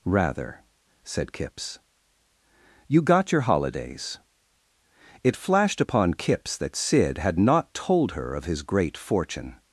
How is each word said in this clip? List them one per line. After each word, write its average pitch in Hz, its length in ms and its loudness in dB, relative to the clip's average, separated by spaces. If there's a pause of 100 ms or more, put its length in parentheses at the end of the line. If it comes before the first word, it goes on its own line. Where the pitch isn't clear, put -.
"Rather," 78 580 -2 (400)
said - 280 -6
Kipps. - 460 -12 (1120)
"You 160 140 6
got 180 320 4
your 151 80 2
holidays?" 69 760 -2 (1040)
It 127 120 4
flashed 196 460 0
upon 95 340 2
Kipps - 420 -2
that 71 200 -6
Sid 78 420 0
had 82 180 0
not 127 380 2
told 170 380 0
her 64 200 -8
of 73 120 -6
his 78 180 -4
great 90 340 0
fortune. 76 640 -4 (140)